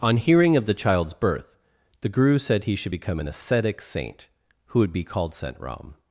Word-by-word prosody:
On 115 0 +4
hearing 165 +5 +6
of 125 - 0
the 105 - +2
child's 90 -5 0
birth 90 - -3 0.5
the - - -2
Guru 135 +6 +4
said 115 -7 0
he 105 -2 -1
should 100 0 -6
become 90 -1 -5
an 75 - -6
ascetic 110 - -2
saint, - - -8 0.4
who - - 0
would 100 -7 +2
be 90 - -3
called 85 -1 -5
Sant - - -9
Ram. - - -13
105 Hz, 205 wpm, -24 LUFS, 90-120 Hz, 0.5 s, hearing